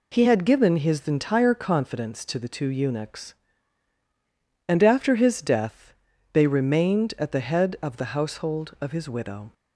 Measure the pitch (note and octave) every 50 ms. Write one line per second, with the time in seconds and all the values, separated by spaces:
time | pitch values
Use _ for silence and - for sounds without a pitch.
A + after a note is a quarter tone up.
0 | _ _ - A#3 A#3+ A#3+ A#3+ F#3+ F3 G#3 C4+ C4+ B3 F3+ E3+ E3 C#3+ E3 D#3 C#3+
1 | - - D3 C#3 - - G#3 A#3 B3 A#3+ A#3+ - - - F3+ D3+ B2+ - - A#2+
2 | A#2 A2 A2 - - - - B2 A2 A#2+ - - C#3+ C3+ C3+ C3 C#3 C3+ A#2+ A2
3 | G#2+ - - - - - _ _ _ _ _ _ _ _ _ _ _ _ _ _
4 | _ _ _ _ _ _ _ _ _ _ _ _ _ - F3 E3+ G#3 G#3+ A#3+ C4+
5 | - C4+ C4 A3 B3 B3 A3+ - D3+ C#3+ A2 A2 G#2+ A2 _ _ - - _ _
6 | _ _ _ _ _ _ - D#3 D3+ D3 C#3 C#3 C3+ C3+ C#3+ D#3+ E3+ F#3 G3 G#3
7 | A3 A3 - - D3+ D3 - C3+ A#2 B2 E3 E3+ F#3 F#3+ F#3+ - - D3 A#2 -
8 | C3 - - D3 D3+ D3+ - - - D#3+ D#3 D#3 D#3 - - _ C#3+ C3+ D3+ E3
9 | D#3+ D3+ A#2+ A#2+ A2+ G2+ G2+ G#2 G#2 A#2 _ _ _ _ _